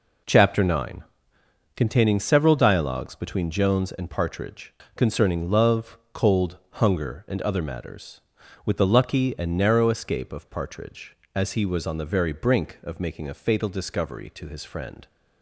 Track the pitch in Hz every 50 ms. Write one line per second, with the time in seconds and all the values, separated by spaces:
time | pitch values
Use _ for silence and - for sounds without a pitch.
0 | _ _ _ _ _ - - 117 101 98 - - 95 90 82 71 60 - - -
1 | - _ _ _ _ _ _ _ _ _ _ _ _ _ _ - 117 110 - 127
2 | 113 107 104 101 - - 151 147 147 160 156 131 135 107 98 87 76 67 64 65
3 | 67 - - _ 90 - - 98 87 82 82 101 98 98 98 95 95 92 - -
4 | 90 82 - - 90 80 - - - - - - - - _ _ - _ _ -
5 | 131 110 - - 110 95 87 85 85 87 101 107 117 117 117 113 113 - - _
6 | _ _ _ - - 107 95 92 92 87 - - _ _ - - 120 104 95 80
7 | 76 64 - 80 - - 95 98 - 104 95 95 80 71 64 60 - 50 50 -
8 | - - - _ _ _ _ _ - - - _ _ - 101 - 101 95 107 123
9 | 131 - - 135 131 131 - - 87 82 85 90 98 104 113 117 117 117 113 -
10 | - - 87 65 64 - - 73 - _ - - 71 - - - - - - -
11 | - - _ _ _ _ _ 98 95 - - 117 104 92 90 85 78 87 80 80
12 | 76 78 101 95 87 80 73 - - 120 127 104 76 - - - - 82 78 -
13 | 90 82 - - 80 71 71 _ _ - 110 101 107 101 90 98 87 - - -
14 | 82 - 65 53 50 - _ - 80 73 76 73 - - - 80 67 55 50 -
15 | - _ _ _ _ _ _ _